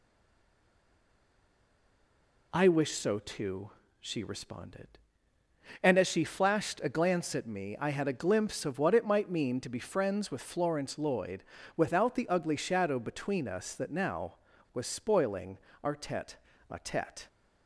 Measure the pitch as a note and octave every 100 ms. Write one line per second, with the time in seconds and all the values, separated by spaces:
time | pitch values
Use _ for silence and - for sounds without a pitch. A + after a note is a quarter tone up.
0 | _ _ _ _ _ _ _ _ _ _
1 | _ _ _ _ _ _ _ _ _ _
2 | _ _ _ _ _ E3 F#3 D#3+ D3+ -
3 | C3 G#2 - - G2+ F#2+ G#2 - _ _
4 | - - G2 G#2 - G#2 G2 G2 - -
5 | _ _ _ _ _ _ - - F#3+ F#3+
6 | F3+ F3 D3+ - F#3+ G#3 - - D3 D3+
7 | F3+ F3 - C#3+ A#2 G2+ G2 A2 C#3+ C#3+
8 | C#3 B2+ E3 A3 G#3+ - D#3 B2+ D#3 A3+
9 | A3+ G#3 G3 F3 C3+ B2+ C3 A#2+ - F#3+
10 | G3 G3+ G3 C3+ - F3 F3 D#3 C3+ -
11 | D3+ A#2+ F2+ F#2 - - - - D#3+ F3
12 | A#3+ - A#3 F3+ D#3 D3 - F#3 F3 C3
13 | A2+ - - G3 A#2+ F#2 - - C3+ D#3
14 | F3+ E2+ F2 - _ _ _ B2 A#2+ -
15 | - G#3 B2+ G2 F#2 F#2+ - - C#3+ D3
16 | - A2+ - - _ _ _ - - C3
17 | - - - _ _ _